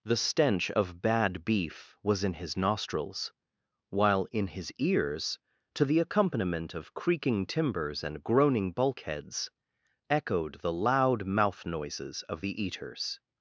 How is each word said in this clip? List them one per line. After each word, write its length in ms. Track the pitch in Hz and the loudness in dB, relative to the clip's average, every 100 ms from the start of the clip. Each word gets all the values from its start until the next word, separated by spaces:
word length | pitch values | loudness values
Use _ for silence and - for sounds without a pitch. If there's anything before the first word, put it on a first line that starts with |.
The 140 | 107 113 | 2 0
stench 540 | - - 147 95 - | 2 4 4 4 2
of 280 | - 92 87 | 0 0 0
bad 460 | 110 113 101 87 | 0 2 2 0
beef 500 | 82 107 80 - - _ | 0 0 0 -6 -20 _
was 220 | 101 101 | 0 2
in 100 | 95 | 0
his 240 | 80 82 - | -2 -6 0
nostrils, 760 | 95 107 - 80 73 95 - _ _ _ _ _ _ | 2 0 -2 -4 -4 -8 -12 _ _ _ _ _ _
while 340 | 98 104 98 92 | 2 4 4 0
in 160 | 113 98 | -2 -2
his 260 | 95 87 - | -6 -10 -4
ears, 580 | 165 180 73 76 - - _ _ _ | 0 2 0 -4 -6 -10 _ _ _
to 100 | - | -2
the 140 | 139 160 | 2 2
accompaniment 760 | 165 208 196 120 92 85 82 | 2 2 2 2 0 0 -4
of 240 | 82 - | -8 -10
creaking 520 | - - 170 139 107 92 | -4 -2 0 2 0 0
timbers 580 | 156 156 87 73 73 | 0 0 0 -4 -4
and 180 | 76 76 | -6 -6
groaning 480 | - 117 147 120 95 | 2 4 6 4 0
bulkheads, 800 | 87 135 - - 73 71 - - _ _ _ _ _ _ | 0 0 0 -6 -6 -6 -8 -8 _ _ _ _ _ _
echoed 520 | 151 - 92 78 71 | -2 2 -2 -2 -4
the 100 | 85 | -2
loud 560 | 85 110 135 131 120 95 | 0 2 4 4 2 0
mouth 400 | 101 104 - - | 2 2 0 -6
noises 560 | 82 73 - 69 - - | -4 -4 -6 -8 -10 -8
of 140 | 80 | -6
the 220 | 98 95 | -6 -4
eaters. 580 | 98 - 64 - - - _ _ | -6 -6 -12 -10 -10 -10 _ _